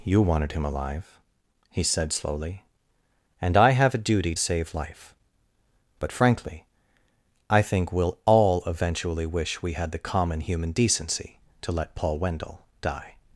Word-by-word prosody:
"You 100 +3 +4
wanted 80 -7 +1
him 75 -2 -3
alive," 70 +4 -7 0.5
he - - -3
said 80 -2 +1
slowly, 80 +5 -4 0.8
"and 90 0 -1
I 130 - +9
have 135 0 +5
a 110 -4 -3
duty 95 -7 +2
save 85 -2 -1
life. - - -10 0.8
But - - -6
frankly, 115 -10 +1 0.8
I 105 0 +7
think 100 -4 -1
we'll 90 0 -1
all 105 -5 +6
eventually 85 -1 -3
wish 80 -1 -4
we 90 -1 -4
had 80 0 -5
the 80 - -6
common 85 -3 -2
human 85 -1 -4
decency 85 -6 0 0.2
to - - -5
let - - -5
Paul 75 -1 -2
Wendell 90 -3 -6
die. - - -6
85 Hz, 150 wpm, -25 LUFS, 80-100 Hz, 0.8 s, I